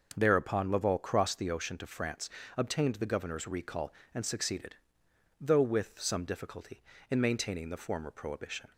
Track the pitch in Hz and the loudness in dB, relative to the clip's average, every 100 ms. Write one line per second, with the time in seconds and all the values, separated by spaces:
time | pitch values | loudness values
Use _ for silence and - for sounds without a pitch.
0 | _ - 107 95 - 101 95 101 101 92 | _ 4 6 6 6 0 2 2 4 2
1 | - 110 92 - 92 82 - 87 - - | 2 2 4 0 -4 -2 -4 -8 -12 -6
2 | 82 - - - - - 120 - 147 101 | -6 -6 -12 -12 -8 -4 -2 2 0 0
3 | 113 104 90 80 - 90 - 90 73 - | -2 -2 -2 -6 -4 -4 -4 -6 -6 -8
4 | - 127 110 117 - 92 - - _ _ | -12 -6 -6 -4 -2 -4 -6 -18 _ _
5 | _ _ _ _ 143 151 127 113 98 - | _ _ _ _ 4 4 6 2 0 -4
6 | - 90 87 90 - 87 - - _ - | -2 -2 -2 -6 -6 -12 -14 -18 _ -20
7 | - 127 120 117 - 87 82 85 - 87 | -2 2 4 2 -2 -4 -6 -8 -4 -6
8 | 76 - 78 73 - - - | -6 -8 -8 -8 -8 -10 -10